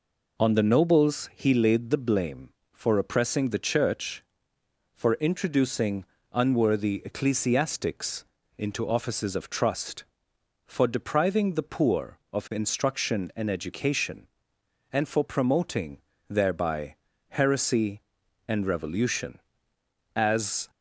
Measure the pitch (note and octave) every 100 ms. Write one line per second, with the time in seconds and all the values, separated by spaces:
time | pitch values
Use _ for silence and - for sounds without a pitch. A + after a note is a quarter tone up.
0 | _ _ _ _ A2+ A2 G#2+ B2 E3 E3
1 | D3+ D3 - - C3+ B2 A2 A#2 A#2 C#3+
2 | A#2 G2+ E2 C2 C2 _ _ _ A2+ G#2
3 | F#2+ B2 A#2+ D3 C3 G#2+ - D3+ A#2 G#2+
4 | - - _ _ _ _ _ _ _ _
5 | A#2 A2+ D3+ F3+ F3+ C#3 B2+ - G#2+ G2
6 | F2+ _ _ A#2 B2+ A#2+ A2 G#2+ G#2 G2+
7 | - - C#3 C3 B2+ B2 D3+ - E2+ -
8 | - - _ _ _ - G#2 G2+ A2+ A#2
9 | - - G#2 F#2 - - A#2 F#2+ - -
10 | - _ _ _ _ _ _ - B2 A#2
11 | - D3+ F3+ G3+ G3+ D#3 - - C#3 F2
12 | A#1 - _ G#2 - G#2+ G#2 - C3+ C3
13 | - G#2+ F2+ - G#2+ F#2+ F2+ - C#3 C#3+
14 | - G#1 - _ _ _ _ _ _ C3+
15 | D3+ D3+ C#3+ - B2+ D3+ F3 A#2 D#2 C#2
16 | _ _ _ G2+ F#2+ F2 E2+ D#2 D2 -
17 | _ _ _ - C#3 C#3 - A#2+ G#2+ G2+
18 | _ _ _ _ - A2 F#2+ F2 D2+ F#2
19 | A#2+ - C2+ - _ _ _ _ _ _
20 | _ A2+ G#2+ A2+ G#2+ - - _